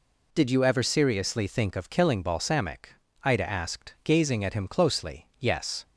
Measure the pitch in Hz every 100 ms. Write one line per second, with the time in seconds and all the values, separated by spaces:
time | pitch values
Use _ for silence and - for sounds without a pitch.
0 | _ _ _ - 131 131 131 127 117 -
1 | 139 98 95 - 98 - 101 95 - -
2 | 175 107 90 85 - 156 90 65 - _
3 | _ _ 135 117 92 98 85 - - -
4 | - 160 147 117 98 107 92 - 165 -
5 | 85 69 _ _ 120 85 - - -